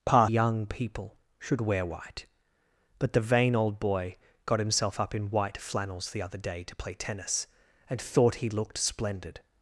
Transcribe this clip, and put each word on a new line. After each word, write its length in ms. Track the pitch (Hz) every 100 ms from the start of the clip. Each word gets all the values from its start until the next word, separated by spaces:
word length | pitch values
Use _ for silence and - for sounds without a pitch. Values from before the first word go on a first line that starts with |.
Pa 260 | - 127
young 420 | 110 113 117 110 107
people 520 | - 117 - 101 _ _ _
should 220 | - 131
wear 240 | 107 95
white', 420 | 90 82 - - - _ _ _ _ _ _ _
but 140 | 131
the 80 | 123
vain 340 | 110 123 123
old 240 | 117 110 104
boy 380 | 104 95 90 - _ _ -
got 120 | 110
himself 440 | 107 107 104 -
up 120 | 101
in 160 | 110 101
white 280 | 107 101 -
flannels 540 | - 107 98 90 -
the 100 | 107
other 160 | 90 98
day 260 | 98 87
to 120 | 90 -
play 180 | 101
tennis 520 | - - 101 90 - - _ _ _ _
and 100 | 127
thought 360 | - - 120 -
he 120 | 113
looked 300 | 104 110 -
splendid! 640 | - - 107 98 85 - _ _